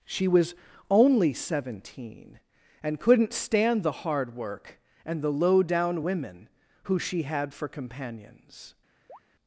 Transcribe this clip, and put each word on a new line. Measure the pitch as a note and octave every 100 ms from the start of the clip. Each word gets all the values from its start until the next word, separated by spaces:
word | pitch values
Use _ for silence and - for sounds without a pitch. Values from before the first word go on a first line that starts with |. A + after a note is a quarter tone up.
She | - - F#3+
was | F3 E3 - - - _
"only | G3+ C4+ B3+ E3
seventeen, | A#2+ - D3+ C3 G2+ - - A#2 - F#2 A2+ _ _ _ _
and | D3+ D3+
couldn't | A3+ A#3+ A3
stand | - - G#3 A3+ A3+
the | D#3 C#3
hard | E3+ D3 B2
work | A#2+ G#2+ G2+ - - _ _
and | - E3
the | D3
'low | C#3+ F3 F#3
down' | E3+ E3+ F3 E3+
women" | D#3+ F#3+ A#2+ F#2 G#2+ _ _ _
who | - F#3
she | - F3+
had | C#3+ D3+ C#3+
for | - C#3+
companions. | D3+ B2 B2 B2+ A2+ G#2 G#2+ _ - - _ _ _ _ - _ _